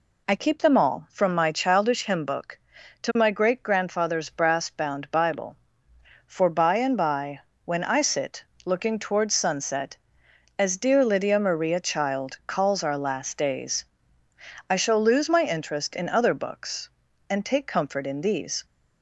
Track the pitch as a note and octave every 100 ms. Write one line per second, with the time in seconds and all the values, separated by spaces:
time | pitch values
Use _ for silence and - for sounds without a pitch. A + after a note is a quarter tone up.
0 | _ _ - G3+ D4+ D#4 D#4 B3 C#3+ B2+
1 | D3+ - G3 F3 D#3+ D#3 F#3 F#3 G#3+ B3
2 | - F3+ C#3 C#3 - - _ - - _
3 | - A#3 A3 G3+ G#3+ B3+ - F#3+ F#3 F3+
4 | E3+ E3 D3+ - E3 E3 - - D3+ C#3+
5 | C#3+ D#3+ E3 D3+ A2+ - _ _ _ _
6 | _ - _ - F3+ D#3+ E3 G#3 C4 A#3
7 | D#3+ C#3+ C#3+ C#3 _ _ - E3+ F3 B3+
8 | C#4+ - C#3 - _ _ F3+ F3+ A3+ A3
9 | - G#3 G#3+ - F3+ C#3+ - C#3 C#3 -
10 | _ _ _ _ _ - G3 F#3 B3+ C#4
11 | B3 G3 G3+ G#3 G3+ D#3+ D#3+ F3 - D#3
12 | C#3+ C3+ C3+ - - - G3 F#3+ D#3 C#3+
13 | C#3 C3 C#3 - C#3+ C3 B2 - - _
14 | _ _ _ _ - - _ F#3+ - A3
15 | A3 C4 D4+ E4+ D#4+ E3 - D3 - -
16 | F3 G#3+ A#3 C#3 B2+ - - - - _
17 | _ _ _ G3+ G3 C4+ C4+ F#3 D3 C#3
18 | C#3 C#3 F#3 F3+ F2 - - _ _ _